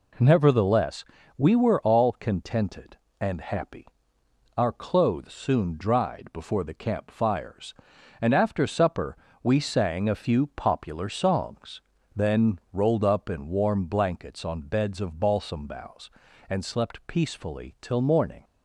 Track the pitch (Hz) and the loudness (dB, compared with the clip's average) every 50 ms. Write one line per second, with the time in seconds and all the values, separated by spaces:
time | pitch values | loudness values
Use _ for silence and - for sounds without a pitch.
0 | _ _ - - 120 135 160 165 143 147 127 117 101 95 107 110 87 71 - - | _ _ -2 2 6 6 6 8 6 6 6 6 2 4 4 2 2 0 -6 -12
1 | - - - - - - _ - 135 170 226 240 247 240 202 - - 110 113 117 | -18 -18 -20 -20 -20 -20 _ 2 4 4 4 6 4 4 2 2 4 4 4 6
2 | 123 123 - _ - 117 101 87 - - - 113 107 92 - - - - - _ | 4 2 0 _ -2 -2 -2 -2 -4 -2 -2 -2 -2 -2 -4 -12 -18 -18 -20 _
3 | _ _ _ _ 104 98 90 80 - - - 90 - _ - - - - _ _ | _ _ _ _ -4 -4 -4 -6 -6 -6 -6 -6 -6 _ -16 -20 -20 -20 _ _
4 | _ _ _ _ _ _ _ _ _ _ _ - 120 120 - _ - - - 180 | _ _ _ _ _ _ _ _ _ _ _ 0 0 0 -2 _ -10 0 2 2
5 | 170 127 87 71 - - - - - - 135 120 98 87 80 78 85 107 117 123 | 4 2 0 -2 -8 -14 -20 -10 -2 0 0 2 2 -2 -4 -4 0 0 0 0
6 | 107 - - - - - - 82 80 - 113 101 87 78 78 _ - 117 101 76 | 0 -2 -8 -14 -18 -14 -14 -14 -6 -4 -2 -2 -2 -4 -10 _ -4 -4 -4 -4
7 | - - - - 113 110 101 85 64 - - _ - - - - _ _ _ - | -8 -14 -4 -2 0 0 0 -2 -4 -10 -16 _ -20 -20 -20 -20 _ _ _ -20
8 | - - - - 117 117 127 160 220 214 - - 143 - - - 165 165 - - | -20 -20 -10 -2 0 2 2 2 2 0 0 -2 -2 -2 2 2 2 2 2 -2
9 | 85 69 - _ _ _ _ _ - 117 131 147 - - - 131 104 87 80 90 | -6 -6 -8 _ _ _ _ _ 0 2 2 2 2 0 0 0 0 0 0 0
10 | 101 110 101 - - - 117 123 147 147 _ - - 113 85 - - 82 76 78 | 0 -2 -2 -2 0 0 2 2 2 0 _ -2 0 0 0 0 -4 -12 -8 -8
11 | 95 104 - - - 190 175 117 65 58 - _ - - - - _ _ _ _ | -8 -8 -6 0 0 2 2 2 -2 -6 -12 _ -20 -20 -20 -20 _ _ _ _
12 | _ _ _ 101 104 104 107 110 113 113 98 85 _ _ - 92 101 113 117 107 | _ _ _ 0 0 2 4 4 2 2 0 -2 _ _ -2 0 2 2 2 2
13 | 104 101 104 104 _ - 92 73 69 78 90 98 104 104 104 101 92 78 98 104 | 2 2 2 2 _ -8 -8 -8 -6 -4 -2 0 0 2 0 0 -2 -2 0 0
14 | 101 92 87 - - 71 - - - 85 82 80 73 76 - 107 107 101 95 90 | 0 0 -2 -8 -12 -18 -16 -10 -8 -8 -8 -8 -6 -4 -2 -2 -2 -2 -4 -6
15 | 101 87 78 82 104 104 104 101 - - 92 76 73 71 65 64 - - - - | -8 -8 -4 -2 0 0 0 0 -2 -6 -10 -10 -10 -10 -12 -12 -14 -16 -18 -20
16 | - - _ _ _ _ - - - - 98 95 90 - - 120 117 - - - | -20 -20 _ _ _ _ -20 -20 -10 -6 -6 -6 -6 -4 -2 -2 -4 -4 -6 -18
17 | _ - - 170 160 - - - - 87 71 65 62 64 _ _ - - 127 120 | _ -6 -2 -2 -2 -2 -4 -10 -10 -10 -10 -10 -14 -16 _ _ -6 -2 -2 0
18 | 127 139 160 160 123 - - - - _ _ _ | 2 4 4 2 2 0 -6 -16 -20 _ _ _